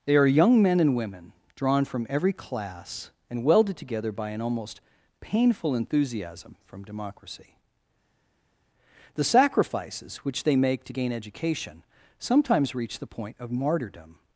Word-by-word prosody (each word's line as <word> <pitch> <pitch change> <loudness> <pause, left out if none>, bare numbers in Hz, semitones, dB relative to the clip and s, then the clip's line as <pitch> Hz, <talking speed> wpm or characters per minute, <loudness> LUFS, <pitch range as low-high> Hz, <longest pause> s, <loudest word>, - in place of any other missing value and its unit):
They 145 - +3
are 140 -1 +7
young 165 - +7
men 180 -3 +4
and 150 -6 +4
women 95 -7 -7 0.2
drawn 140 +1 +2
from 120 -4 -5
every 165 +8 +1
class 95 - -9 0.2
and 120 -1 -5
welded 195 - +5
together 110 -3 -5
by 105 +1 -6
an 105 +1 -6
almost 115 -2 -5 0.4
painful 215 - +1
enthusiasm 115 - -3
from 100 0 -15
democracy. 105 0 -12 1.6
The 150 - -1
sacrifices 260 - +2
which 140 -1 -4
they 150 -3 +3
make 130 -1 +1
to - - -11
gain 125 -2 -3
education 120 +9 -6 0.3
sometimes 240 - +2
reach 115 -4 -5
the - - -10
point 110 0 -11
of 120 -1 -10
martyrdom. 120 - -3
130 Hz, 140 wpm, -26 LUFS, 110-155 Hz, 1.6 s, are